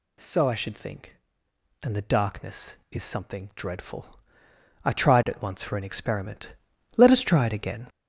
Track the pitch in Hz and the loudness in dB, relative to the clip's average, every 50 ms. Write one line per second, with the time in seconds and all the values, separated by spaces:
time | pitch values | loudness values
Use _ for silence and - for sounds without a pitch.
0 | _ _ _ _ - - - 180 147 131 117 110 - 117 107 - - 95 98 - | _ _ _ _ -14 -4 0 2 2 2 0 -2 -6 -8 -8 -10 -12 -12 -14 -14
1 | - - _ _ _ _ _ _ _ _ _ _ _ _ _ _ - 123 104 104 | -18 -20 _ _ _ _ _ _ _ _ _ _ _ _ _ _ -6 -4 -4 -4
2 | 104 _ 131 107 101 101 - - - 98 - - - - - _ _ _ - 120 | -2 _ 2 2 2 0 -4 -10 -14 -12 -10 -10 -10 -10 -12 _ _ _ -6 -6
3 | - - - 101 - _ - 98 95 104 _ - - 98 92 90 - - - - | -4 -4 -4 -6 -8 _ -12 -12 -12 -14 _ -10 -8 -8 -8 -8 -12 -12 -14 -14
4 | - - - - _ _ _ _ _ _ _ _ _ _ _ _ _ - 113 - | -14 -16 -20 -20 _ _ _ _ _ _ _ _ _ _ _ _ _ -4 -2 2
5 | - 151 127 123 120 - - - - 101 92 - - - 104 101 95 98 - - | 4 6 6 6 4 0 -6 -6 -8 -8 -8 -8 -8 -6 -6 -6 -6 -6 -8 -6
6 | - - 110 101 92 104 104 - - - - _ _ _ _ _ _ _ _ - | -4 -4 -4 -4 -6 -10 -12 -14 -16 -18 -18 _ _ _ _ _ _ _ _ 8
7 | 240 254 262 247 - - 175 147 120 113 110 104 - 92 95 110 123 - _ _ | 8 8 8 6 6 4 4 4 4 2 -2 -4 -6 -8 -8 -8 -12 -18 _ _
8 | _ | _